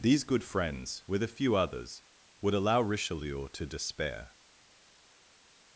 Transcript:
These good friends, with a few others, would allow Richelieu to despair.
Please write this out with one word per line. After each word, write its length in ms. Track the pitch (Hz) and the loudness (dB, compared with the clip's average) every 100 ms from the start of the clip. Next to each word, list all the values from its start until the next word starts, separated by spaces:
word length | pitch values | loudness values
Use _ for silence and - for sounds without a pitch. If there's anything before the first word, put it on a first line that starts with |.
These 220 | 110 143 | 6 4
good 200 | - 123 | 4 -2
friends, 600 | - 98 85 67 64 - - | 0 0 0 -4 -8 -10 -4
with 160 | 98 | -2
a 40 | 92 | -2
few 280 | - 135 | 0 2
others, 480 | 101 90 62 60 - - - - - | 4 2 -2 -10 -14 -20 -20 -20 -2
would 100 | 101 | 0
allow 300 | 101 101 120 | 2 4 4
Richelieu 680 | 110 104 - 82 73 69 69 | 2 0 -2 -4 -4 -4 -6
to 120 | - | -8
despair. 680 | 73 78 - - 76 55 57 - - _ - - - - - - - - _ - - | -8 -6 -8 -4 -4 -4 -12 -20 -20 _ -20 -20 -20 -20 -20 -20 -20 -20 _ -20 -20